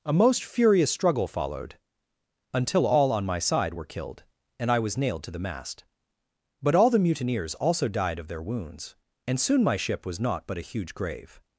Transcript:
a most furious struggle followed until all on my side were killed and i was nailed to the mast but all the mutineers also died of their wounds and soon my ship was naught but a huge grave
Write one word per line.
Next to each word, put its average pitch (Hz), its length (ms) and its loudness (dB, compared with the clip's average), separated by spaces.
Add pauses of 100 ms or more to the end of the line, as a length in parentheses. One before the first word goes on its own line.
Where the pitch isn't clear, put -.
a 147 100 -2
most 233 300 4
furious 202 460 4
struggle 131 380 2
followed 69 500 -6 (760)
until 127 320 2
all 139 240 4
on 104 120 0
my 92 140 -2
side 87 380 -2
were 82 100 -8
killed 76 400 -10 (340)
and 120 140 -2
i 120 80 2
was 110 180 -2
nailed 107 260 -2
to 87 80 -14
the 85 80 -8
mast 82 440 -8 (760)
but 143 120 0
all 220 160 6
the 226 100 4
mutineers 123 560 0
also 143 340 0
died 92 280 -2
of 80 120 -12
their 80 120 -6
wounds 92 540 -8 (320)
and 131 100 -2
soon 269 240 2
my 131 140 2
ship - 300 -4
was 87 140 -6
naught 107 280 -4
but 90 100 -6
a 85 120 -10
huge 95 240 -6
grave - 480 -8 (160)